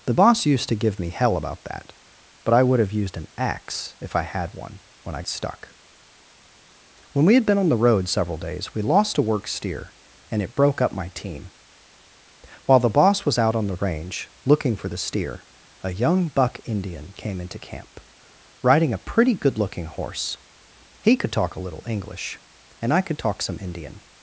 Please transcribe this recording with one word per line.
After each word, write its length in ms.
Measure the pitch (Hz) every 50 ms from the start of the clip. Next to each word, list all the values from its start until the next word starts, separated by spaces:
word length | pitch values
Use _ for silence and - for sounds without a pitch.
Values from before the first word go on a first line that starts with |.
| _
The 60 | - 117
boss 320 | 143 190 233 233 - -
used 200 | 147 143 120 - -
to 60 | 117
give 240 | 104 117 110 98 -
me 100 | 87 87
hell 280 | - - 127 117 95
about 260 | 85 78 69 73 - _
that 280 | - - 50 - - - - _ - - _ _ _ _ _ _
but 120 | 113 117
I 80 | 123 131
would 160 | 127 131 120
have 120 | 107 95
used 260 | 104 107 101 95 -
an 100 | 85 78 - _
axe 580 | - 131 110 - - _ - - - - - - _
if 140 | - - -
I 80 | 85 80
had 260 | - - 95 87 85 -
one 240 | - - - - 95 _ _ _ _ _
when 100 | - 78
I 80 | 71 87
stuck. 480 | - - - - - - - - - - _ _ _ _ _ _ _ _ _ _ _ _ _ _ - _ _ _ _ _ _ _ _ _ - - _
When 140 | - 139 151
we 80 | 185 226
had 100 | 262 220
been 140 | 208 202 202
on 100 | 190 175
the 80 | 127
road 320 | 107 113 120 113 95 92 90
several 300 | - 104 90 87 82 78
days 360 | 85 82 78 82 - - -
we 60 | 113
lost 380 | 101 113 156 196 214 - - -
a 40 |
work 240 | 123 107 107 101 -
steer 460 | - - - - 98 78 - - - _ _ _ _ _ _ _ _
and 100 | 117 107
it 160 | 98 - -
broke 240 | - 139 143 139 -
up 120 | 127 -
my 180 | - 98 87 92 -
team. 360 | - - 98 80 69 - - _ _ _ _ _ _ _ _ _ _ _ _ _ _ _ _ _ _ - - - - _
While 160 | - 135 127
the 80 | 117 117
boss 380 | 101 139 165 196 202 - -
was 120 | 147 - 123
out 160 | 113 113 110
on 120 | 113 107
the 100 | 101 92
range 540 | 87 101 95 82 76 82 92 - - - - _ _ _
looking 280 | 127 147 147 - 131 107
for 140 | - - 92
the 80 | 104
steer, 480 | 98 - - - 104 87 71 60 - - _ _ _ _ _ _ _
a 100 | - 95
young 380 | 90 92 117 143 180 190 180 156
buck 300 | - 139 131 120 - - -
Indian 480 | - 110 101 92 95 85 71 73 90 -
came 280 | - - 110 95 90
into 160 | 87 90 - -
camp, 420 | - - - - - - _ - - _ _ _ _ - - _ _ _ _ _
riding 320 | - 123 135 160 165 139 110
a 40 | 95
pretty 360 | - - - 220 240 254 220
good 240 | - - 139 120 110
looking 280 | 104 92 - 95 82
horse. 520 | 80 - - 76 - - - - - - - - _ _ _ _ _ _ - - _ _ -
He 120 | - - 254
could 160 | 247 - 110
talk 240 | - 110 92 85 -
a 40 | -
little 240 | 92 90 82 87 -
English 540 | 117 113 104 92 - - - - - - - _ _ _ _ _ _ - _
and 120 | - 117
I 100 | 143 185
could 160 | 190 - 165 -
talk 240 | - 110 196 -
some 160 | - - 90 82
Indian. 400 | 98 90 85 85 78 69 - 101 - - _ _